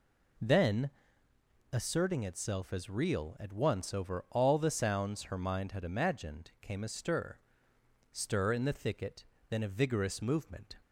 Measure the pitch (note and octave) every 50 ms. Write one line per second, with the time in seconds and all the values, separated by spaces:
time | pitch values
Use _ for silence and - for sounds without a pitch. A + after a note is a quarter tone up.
0 | _ _ _ _ _ _ _ - A#2 A2 C#3 F#3+ F#3 A2+ G2+ A2+ C3+ C#3 - -
1 | _ _ _ _ _ _ _ _ _ _ _ _ _ _ - A#2+ - - - D#3+
2 | F3+ F#3+ F#3 C3+ G#2+ F#2 F2 - - - G2+ F#2+ F#2 - G2+ F#2 - - F#2+ A2
3 | D#3 F#3 C#3 E2 D2+ D#2+ - - G#2 G2 G2 G2+ C3+ D#3 A#2+ F#2 - - - G2
4 | F2+ F#2 F#2 F2+ - _ - A#2+ B2+ C3+ D3 D#3 D#3 D#3+ - - B2 G#2+ G2+ G2
5 | G2 G2+ G#2 - - - G2 F#2 F#2 F#2 F#2+ F#2+ F#2+ F#2+ G2 G2 F2+ E2+ F2+ A2+
6 | D#3 F#3+ D#3 A2+ - D#2 D2 D#2+ E2 - _ _ - - G2+ F#2+ G#2+ A2+ - -
7 | - - E3+ C3 - - - - _ _ _ _ _ _ _ _ _ _ _ _
8 | _ _ _ - - - A#2 G2+ F#2+ G#2 A#2 A#2+ B2 C#3+ C#3 - - A#2 G2 -
9 | G2+ F#2 - - - - _ _ _ _ A2+ A2 A2 G2+ F#2+ G2+ C#3 C3 B2 G#2
10 | G2 F#2+ - - G#2+ A2+ D3 E3 - - E2+ - - _ - - _ _